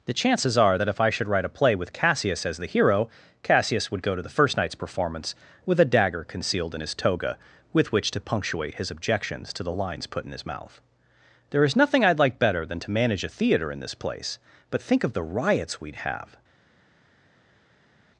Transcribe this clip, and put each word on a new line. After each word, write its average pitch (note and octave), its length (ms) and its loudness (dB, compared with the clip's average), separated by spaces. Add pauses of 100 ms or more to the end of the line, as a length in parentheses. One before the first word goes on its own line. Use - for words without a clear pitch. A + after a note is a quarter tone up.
The B2 80 -4
chances E3+ 440 2
are F#2+ 220 6
that G2+ 120 0
if G2+ 120 -4
I A2+ 100 4
should G#2 180 -4
write G2 160 2
a F2+ 60 -4
play B2+ 240 4
with F2+ 180 -4
Cassius C3 540 0
as - 120 -4
the F2 80 -8
hero, A#2 420 2 (340)
Cassius - 480 2
would G2 120 -4
go G2 120 0
to F2+ 80 -4
the - 60 -10
first - 280 2
night's F2+ 200 -2
performance E2 580 -6 (320)
with F3 140 2
a E3+ 40 8
dagger G2 400 2
concealed E2+ 500 -4
in D#2 60 -6
his D#2 140 -8
toga, E2 420 -2 (360)
with D#3+ 180 2
which G#2 220 0
to G2+ 80 -6
punctuate E2+ 560 -4
his F#2+ 140 -6
objections D#2+ 640 -4
to - 120 -8
the E2+ 80 -4
lines F#2 340 -6
put - 180 -6
in C#2+ 80 -12
his B1+ 140 -14
mouth. - 340 -12 (720)
There C#3+ 140 4
is C#3 120 2
nothing C#4 280 4
I'd F3 140 6
like C#3 200 2
better F#2 260 2
than E2+ 160 -8
to - 100 -10
manage G#2+ 340 0
a E2+ 40 -6
theatre A2+ 440 0
in C#2 80 -8
this C2 140 -10
place, - 440 -8 (320)
but - 120 -4
think C4 200 0
of C3+ 120 -4
the F2+ 80 -2
riots G#2+ 580 -2
we'd D2+ 160 -12
have! - 420 -8 (1800)